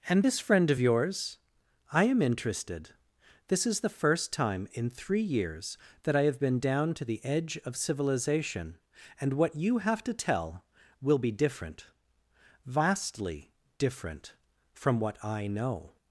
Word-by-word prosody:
And 185 +2 +6
this 260 +1 +3
friend 185 -8 +5
of 135 -3 +3
yours? 125 +10 +2 0.5
I 165 +6 +6
am 245 0 +4
interested. 110 - -2 0.6
This 190 +2 +2
is 215 -3 +1
the 220 - 0
first 160 0 +2
time 100 -2 -2
in 120 0 -3
three 195 - -1
years 95 - -3 0.3
that 155 - +1
I 140 - +5
have 145 -2 +2
been 130 -3 +2
down 140 +5 +1
to 150 - -7
the 115 -2 -5
edge 155 +3 -2
of 125 +1 -7
civilization, 140 - -1 0.4
and 135 0 0
what 160 +2 +2
you 215 +10 +1
have 220 +1 0
to 240 - -3
tell 85 - -2 0.4
will 145 +1 +4
be 120 -2 0
different 105 - -3 0.8
vastly 130 - -1 0.3
different 125 - -4 0.4
from 130 -4 +1
what 105 -1 -4
I 105 -1 -4
know. 110 0 -4
135 Hz, 155 wpm, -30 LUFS, 110-165 Hz, 0.8 s, And